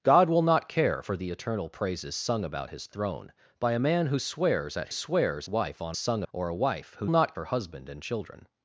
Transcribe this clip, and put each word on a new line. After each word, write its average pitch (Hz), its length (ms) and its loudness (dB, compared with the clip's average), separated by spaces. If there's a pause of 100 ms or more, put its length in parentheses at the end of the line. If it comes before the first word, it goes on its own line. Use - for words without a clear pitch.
God 165 280 8
will 165 100 6
not 165 260 4
care 95 360 2
for 101 120 -2
the 90 140 -4
eternal 90 400 -4
praises 87 460 -4
sung 113 280 -2
about 73 280 -6
his 71 160 -12
throne 95 460 -6 (260)
by 120 140 2
a 117 60 2
man 160 280 2
who 135 100 0
swears 117 580 0
at 80 140 -4
swears 101 580 -2
wife 95 360 -2
on 82 160 -6
sung, 113 280 -2 (100)
or 90 160 -2
a 85 60 -4
wife 98 440 -4
who 104 100 -2
not 160 260 2
her 80 140 -8
husband 80 420 -6
and 71 140 -12
children. 80 440 -8 (200)